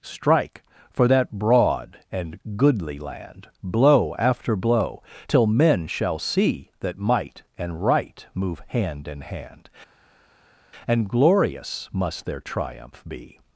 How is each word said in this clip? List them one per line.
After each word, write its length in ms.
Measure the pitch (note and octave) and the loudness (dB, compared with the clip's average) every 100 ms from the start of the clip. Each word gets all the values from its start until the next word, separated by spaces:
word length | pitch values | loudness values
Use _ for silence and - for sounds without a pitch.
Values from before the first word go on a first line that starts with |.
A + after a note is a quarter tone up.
Strike, 600 | - - - D#3 F#2+ - _ _ _ | -16 -4 2 2 0 -12 _ _ _
for 180 | - A#2+ | 2 4
that 240 | C3 B2+ | 4 2
broad 680 | G2+ G#2+ B2 G2 C2 A#1 - _ | -2 4 6 4 0 -6 -20 _
and 280 | F#2+ E2 - A2 | -8 -8 -10 -10
goodly 420 | G2+ C#3+ A#2 D#2 C#2+ | 2 2 4 -4 -8
land, 500 | C#2+ - - - - _ | -10 -12 -16 -18 -20 _
Blow 540 | F#2 A2 C#3 C#3 F2 - | -4 2 6 4 2 0
after 380 | A#2 B2+ - | 0 0 -2
blow, 480 | G#2 A2+ A#2 D2+ G#1+ - - - | -2 0 0 0 -6 -20 -20 0
till 180 | C3+ | 2
men 440 | G#2+ A2 E3 G#2 D#2+ | 4 4 4 4 -2
shall 320 | - G2 D#2+ | -4 -2 -2
see 500 | - - G#3 D#2+ C#2 _ | -2 0 0 -2 -10 _
That 200 | F#2 F2 | -6 -4
Might 440 | G2+ A#2+ C#2+ - _ - | 0 0 -2 -14 _ -8
and 260 | F2 E2 | -6 -2
Right 420 | G#2 C#3+ - - - | 0 0 -2 -16 -10
move 300 | - F#2+ E2 - | -4 -4 -4 -4
hand 400 | B2 F#2 D2 D#2+ | -2 -2 -4 -10
in 140 | C#2+ | -10
hand, 480 | C2+ F2 B1 - - - - _ _ _ _ _ _ _ _ - - | -10 -12 -12 -18 -20 -20 -20 _ _ _ _ _ _ _ _ -12 0
And 220 | A#2 G2+ | 0 2
glorious 800 | A#2+ D3 G3+ A#2 C2+ - - - | 4 4 4 0 -4 -12 -12 -8
must 340 | F#2+ F2 - | -4 -2 -4
their 140 | - C#2+ | -8 -8
triumph 640 | - - C2+ A1+ B1 - | -6 -6 -6 -10 -18 -16
be! 360 | - C2 B1 - _ | -12 -12 -12 -20 _